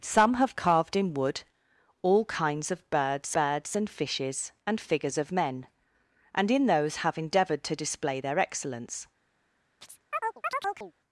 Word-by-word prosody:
Some 220 +3 +6
have 265 +1 +2
carved 165 0 +3
in 195 -3 +1
wood 135 0 -1 0.6
all 200 +5 +5
kinds 150 -3 -1
of 180 0 -6
birds 140 -1 0
birds 150 +2 +1
and 210 +1 0
fishes, 135 -6 -3
and 210 +2 -1
figures 150 -3 -1
of 150 +1 -3
men, 130 -8 -1 0.7
and 195 +2 +2
in 270 +2 +4
those 155 -6 +2
have 160 0 0
endeavoured 160 -2 +1
to 155 - -1
display 140 -3 -3
their 140 +1 -2
excellence. 120 -4 -3
155 Hz, 135 wpm, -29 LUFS, 140-190 Hz, 0.7 s, Some